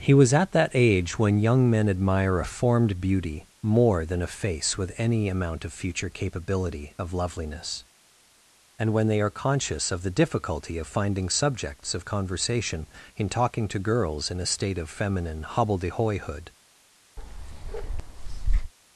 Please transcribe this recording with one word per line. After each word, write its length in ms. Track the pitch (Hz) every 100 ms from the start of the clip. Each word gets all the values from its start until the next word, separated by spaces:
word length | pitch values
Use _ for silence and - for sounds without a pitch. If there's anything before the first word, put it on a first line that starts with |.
He 140 | -
was 180 | 139 127
at 180 | 143 190
that 180 | 170 160
age 460 | 131 120 95 87 -
when 180 | 107 104
young 320 | 110 127 123
men 180 | 110 107
admire 520 | 92 95 95 95 90
a 60 |
formed 540 | 73 - 123 120 117 90
beauty 460 | 95 95 85 76 - _
more 420 | 110 110 120 90
than 200 | 80 90
a 40 | 85
face 480 | - 107 78 -
with 240 | - 90 -
any 300 | 117 113 101
amount 340 | 92 85 80
of 80 | 82
future 380 | - 92 - 90
capability 880 | - 95 92 85 95 90 73 71 -
of 160 | 87
loveliness, 720 | 90 87 - 78 78 - - - _ _ _ _ _ _ _ _ -
and 140 | 110
when 120 | 110
they 160 | 110 107
are 160 | 104 -
conscious 540 | 135 139 - 76 -
of 100 | 92
the 160 | 92 90
difficulty 600 | 160 127 - 78 - 82
of 80 | 78
finding 420 | 113 101 95 92
subjects 640 | - 147 127 73 76 -
of 100 | 98
conversation 840 | - 104 95 87 - 80 - 82 78 - -
in 140 | - 101
talking 380 | 120 120 - 104
to 100 | 104
girls 540 | 92 120 87 76 -
in 80 | 90
a 120 | 90
state 280 | - 101 90
of 100 | 80
feminine 560 | - 104 95 85 80
hobbledehoyhood. 1080 | 78 - 110 95 90 - 113 98 - 73 - _ _ _ _ _ _ - - - - - - - - - - - - - - - - _ _